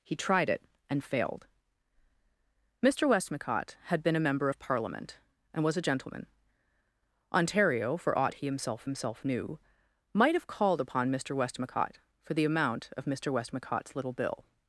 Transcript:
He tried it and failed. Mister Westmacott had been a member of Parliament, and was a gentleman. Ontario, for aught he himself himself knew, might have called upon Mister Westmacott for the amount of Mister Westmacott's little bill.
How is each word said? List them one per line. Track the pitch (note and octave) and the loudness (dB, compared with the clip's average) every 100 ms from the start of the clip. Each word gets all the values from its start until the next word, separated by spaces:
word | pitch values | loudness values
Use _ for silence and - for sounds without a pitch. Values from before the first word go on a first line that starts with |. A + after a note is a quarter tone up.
He | _ | _
tried | D#3+ - F#3+ D#3+ | -4 2 4 4
it | - _ _ _ | 0 _ _ _
and | C#3+ | -4
failed. | - C3 G2 - - _ _ _ _ _ _ _ _ _ _ _ _ _ | 0 -2 -2 -6 -14 _ _ _ _ _ _ _ _ _ _ _ _ _
Mister | B3+ - D4 | 2 4 4
Westmacott | G3+ - D3 - A2 - - | 4 2 -6 -2 -2 -2 -14
had | - E3+ | -2 0
been | E3 | 2
a | D#3+ D3+ | 2 2
member | C#3 C#3 | 2 0
of | C3+ | -2
Parliament, | - B2+ G#2+ - - - _ _ _ | -2 -2 0 -6 -10 -18 _ _ _
and | D#3+ | -2
was | D#3 E3 | 0 0
a | |
gentleman. | D#3+ C3+ - - - _ _ _ _ _ _ _ _ _ _ | -2 -2 -4 -12 -14 _ _ _ _ _ _ _ _ _ _
Ontario, | F#3 E3+ G3 G3 A#2+ A2 E3+ | 0 2 4 4 2 0 -2
for | - - | 0 2
aught | C3 | 0
he | - C#3 | -2 -4
himself | C#3 - A2 | -4 -4 -6
himself | - C#3 B2 A2 | -6 -4 -6 -4
knew, | C3+ A#2+ - D#3+ _ _ _ _ _ | -2 -2 -4 -10 _ _ _ _ _
might | G3+ C4+ | 4 4
have | E4+ - | 4 -4
called | - G3+ E3 | 0 2 2
upon | C3 B2+ B2+ | 0 0 0
Mister | C3 - | 0 -2
Westmacott | C3+ B2 - B2+ - - - _ _ | -2 -2 -4 -6 -2 -2 -4 _ _
for | - | -4
the | D#3+ | 0
amount | D3+ D#3+ C#3+ A2+ - - | 2 2 0 -2 -6 -8
of | - | -4
Mister | C3+ - | -4 -2
Westmacott's | C3 A#2 C3 - A#2 - | -2 -2 -8 -4 -6 -4
little | - C3 | -8 -6
bill. | B2+ A2 - _ _ | -4 -4 -4 _ _